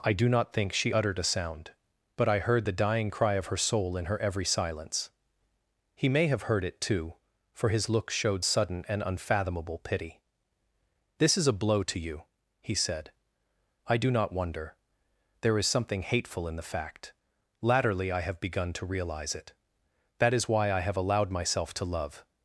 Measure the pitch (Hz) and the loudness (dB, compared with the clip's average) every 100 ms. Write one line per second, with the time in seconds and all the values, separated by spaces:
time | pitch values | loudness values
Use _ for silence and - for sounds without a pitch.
0 | 120 101 120 120 113 - 98 - 120 107 | 2 4 4 4 2 -2 0 0 2 2
1 | 107 92 87 98 85 78 80 _ _ _ | 2 0 -2 -2 -4 -8 -16 _ _ _
2 | _ - 113 104 107 120 104 95 104 113 | _ 0 2 2 2 2 2 0 2 2
3 | 107 - 110 98 90 98 - 113 90 90 | -2 2 2 2 -2 -2 0 0 0 -2
4 | 85 104 107 95 90 - 87 78 76 - | -4 -2 -2 -2 -2 -2 -2 -6 -6 -8
5 | - _ _ _ _ _ _ _ _ _ | -8 _ _ _ _ _ _ _ _ _
6 | 139 139 165 120 - 107 90 _ - 98 | 0 2 2 0 0 0 0 _ -2 0
7 | 80 - _ _ _ - 117 110 101 110 | -2 -12 _ _ _ -2 0 0 2 0
8 | - - 110 98 - - 95 87 - 104 | 0 -2 0 0 0 0 0 -4 -4 -4
9 | 92 92 - 104 92 87 82 82 - 95 | -2 -4 0 0 2 -4 -6 -10 -4 -4
10 | 82 - _ _ _ _ _ _ _ _ | -4 -14 _ _ _ _ _ _ _ _
11 | _ _ 156 - 143 98 107 104 95 - | _ _ 4 6 4 4 4 2 2 -4
12 | 82 76 - _ _ _ - 98 - 80 | -6 -10 -14 _ _ _ -4 -2 -2 -4
13 | - _ _ _ _ _ _ _ - 120 | -10 _ _ _ _ _ _ _ 0 2
14 | 131 120 104 90 87 80 78 _ _ _ | 4 2 0 -2 -2 -4 -10 _ _ _
15 | _ _ _ _ 117 107 101 127 113 98 | _ _ _ _ 2 2 2 0 0 -4
16 | 87 123 - - 82 82 - 85 76 - | 0 0 0 -6 -6 -6 -6 -6 -6 -14
17 | - _ _ _ _ _ 113 127 120 92 | -20 _ _ _ _ _ 2 4 2 0
18 | 95 90 87 92 95 95 90 85 92 95 | 0 -2 -2 -4 -4 -2 -4 -4 -4 -4
19 | 85 78 76 80 - _ _ _ _ _ | -4 -6 -8 -8 -12 _ _ _ _ _
20 | _ _ 120 120 - 107 104 95 90 95 | _ _ 4 4 2 2 2 2 0 -2
21 | 92 104 101 95 131 98 85 - 92 85 | 2 2 0 -2 -2 -2 -4 -6 -4 -4
22 | 73 - _ _ | -6 -10 _ _